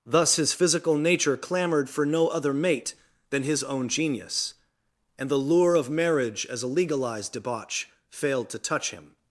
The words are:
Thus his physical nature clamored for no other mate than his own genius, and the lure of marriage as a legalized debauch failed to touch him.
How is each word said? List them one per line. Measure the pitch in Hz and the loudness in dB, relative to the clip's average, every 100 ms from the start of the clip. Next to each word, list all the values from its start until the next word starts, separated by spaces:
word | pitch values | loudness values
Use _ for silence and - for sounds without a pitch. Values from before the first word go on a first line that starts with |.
Thus | - 156 180 - | 4 4 4 2
his | 143 | 0
physical | - 175 170 165 151 | 2 2 4 2 2
nature | 160 175 151 127 | 2 2 2 0
clamored | - 180 175 151 131 | -2 -2 2 0 0
for | - | -2
no | 147 160 165 | 0 2 2
other | 165 143 | 2 -2
mate | 139 180 143 - - _ _ _ | 0 0 0 -2 -14 _ _ _
than | 139 | -4
his | 135 147 | 0 -2
own | 139 135 123 | -2 -4 -2
genius, | - 160 117 87 - - - _ _ _ _ _ - | -2 -2 -4 -4 -6 -6 -10 _ _ _ _ _ -10
and | 135 | -2
the | 139 | 0
lure | 139 170 175 | 4 4 6
of | 170 127 | 4 2
marriage | 156 170 151 120 104 - | 0 2 2 0 -4 -8
as | 123 | -6
a | 123 | -2
legalized | 147 175 139 123 110 95 | 0 0 0 -2 -4 -8
debauch | 117 123 117 - - - _ _ | -8 -6 -6 -6 -8 -8 _ _
failed | - 147 135 113 | -4 -2 -2 -4
to | 110 | -8
touch | - 151 - | -4 -2 -4
him. | 87 73 _ _ | -10 -20 _ _